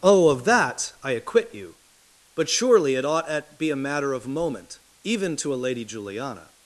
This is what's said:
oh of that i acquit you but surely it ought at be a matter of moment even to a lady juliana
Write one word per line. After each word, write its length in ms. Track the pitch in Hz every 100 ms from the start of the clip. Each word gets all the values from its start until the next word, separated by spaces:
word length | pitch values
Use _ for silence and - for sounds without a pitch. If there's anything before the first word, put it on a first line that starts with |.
oh 260 | 185 196 160
of 160 | 131
that 480 | 135 240 139 - - -
i 80 | 135
acquit 420 | 117 - 226 220
you 220 | 104 90 - _ _ _ _ _
but 160 | - 156
surely 460 | - 254 220 147
it 100 | 131
ought 220 | 139 160 156
at 300 | 151 147 -
be 100 | 160
a 60 |
matter 380 | 139 139 147 139
of 140 | 131 120
moment 520 | 147 170 110 85 - _ _
even 320 | 190 226 185 147
to 160 | 147
a 20 |
lady 300 | 131 127 120
juliana 680 | 107 110 101 101 135 98 78 _